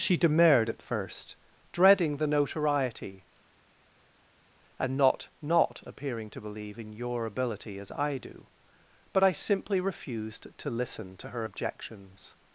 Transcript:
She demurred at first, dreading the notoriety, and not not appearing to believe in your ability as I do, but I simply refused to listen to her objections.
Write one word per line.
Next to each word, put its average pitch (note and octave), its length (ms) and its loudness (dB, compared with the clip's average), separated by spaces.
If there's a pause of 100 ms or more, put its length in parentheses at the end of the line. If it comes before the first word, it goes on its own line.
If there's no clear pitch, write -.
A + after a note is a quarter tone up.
She F3 160 2
demurred D#3 500 6
at - 140 -4
first, - 540 -6 (360)
dreading F3 460 4
the D3+ 80 -2
notoriety, C#3+ 960 0 (1500)
and C3 180 -2
not C3+ 300 2 (160)
not D3+ 420 2
appearing A2+ 460 -6
to C3 100 -10
believe G#2 380 -8
in G#2+ 140 -10
your A#2+ 340 -4
ability A2 540 -4
as G2 100 -10
I C#3+ 280 -2
do, - 280 -12 (680)
but F#3+ 120 6
I F#3+ 80 6
simply G3 480 0
refused A2+ 680 -6 (100)
to - 140 -6
listen A2+ 460 -4
to C3 140 -12
her A2+ 140 -4
objections. G2+ 920 -8 (220)